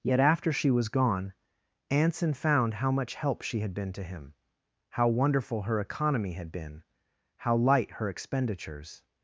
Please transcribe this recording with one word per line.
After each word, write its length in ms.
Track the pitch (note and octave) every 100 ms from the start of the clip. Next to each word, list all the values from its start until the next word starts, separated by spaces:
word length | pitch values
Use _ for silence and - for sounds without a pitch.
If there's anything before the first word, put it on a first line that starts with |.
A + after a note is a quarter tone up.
Yet 160 | B2 B2+
after 320 | C#3 E3 E3+
she 200 | C#3+ C#3+
was 180 | A#2+ A2+
gone, 440 | C3+ B2+ F#2+ F#2+ - _ _ _ _ _
Anson 440 | C#3+ D#3+ - E3
found 420 | C#3+ D#3+ C#3+ A2+
how 160 | G2+ C3+
much 240 | C3+ B2+
help 280 | - D3 A#2+
she 160 | - A2+
had 140 | G#2
been 200 | F#2 G2
to 100 | F#2
him, 300 | E2+ F2 C#2+ - _ _ _ _ _
how 180 | - A#2+
wonderful 560 | A#2 C#3+ C#3 - A2
her 160 | G2+ A2
economy 540 | G2+ - D3+ C3 G2
had 200 | F2+ E2
been, 320 | F2 D#2 D#2 _ _ _ _ _ _
how 180 | A#2+ A#2
light 360 | B2 C#3 G#2+
her 160 | - G#2
expenditures. 960 | F#2 - C3+ B2 F#2+ - D2 D#2 - _ _